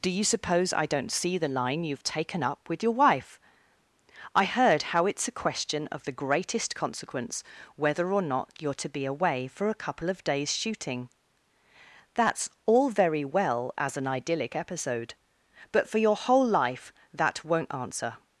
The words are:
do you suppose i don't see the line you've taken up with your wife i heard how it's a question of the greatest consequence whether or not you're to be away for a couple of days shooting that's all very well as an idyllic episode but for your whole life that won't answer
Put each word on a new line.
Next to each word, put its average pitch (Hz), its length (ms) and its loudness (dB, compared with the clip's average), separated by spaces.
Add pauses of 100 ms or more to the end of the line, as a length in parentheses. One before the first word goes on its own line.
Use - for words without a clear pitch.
do - 80 0
you 190 140 0
suppose 185 500 2
i 156 140 0
don't 131 240 -2
see 180 260 -2
the 160 120 0
line 131 340 0
you've 147 340 -4
taken 156 240 -4
up 131 260 -4
with 165 140 -4
your 226 120 2
wife 233 460 2 (920)
i 190 120 4
heard 185 520 4
how 170 80 4
it's - 220 -2
a 240 40 -4
question - 580 -2
of - 160 -10
the 135 120 -6
greatest 156 560 -2
consequence - 680 -6 (320)
whether 151 360 0
or 202 120 2
not 131 360 -2
you're 143 160 -4
to - 140 -8
be 139 160 -6
away 139 420 -2
for 202 220 -4
a 214 120 -6
couple 160 280 -4
of 185 140 -6
days 143 320 0
shooting 123 560 -6 (1040)
that's - 340 0 (160)
all 254 240 6
very 165 360 2
well 135 520 0
as 139 180 -4
an 135 120 -2
idyllic 131 480 -2
episode 143 580 -6 (580)
but - 160 2
for 220 120 0
your 214 160 6
whole 254 300 4
life 139 460 0 (220)
that - 320 0
won't 165 280 0
answer 123 420 -6 (240)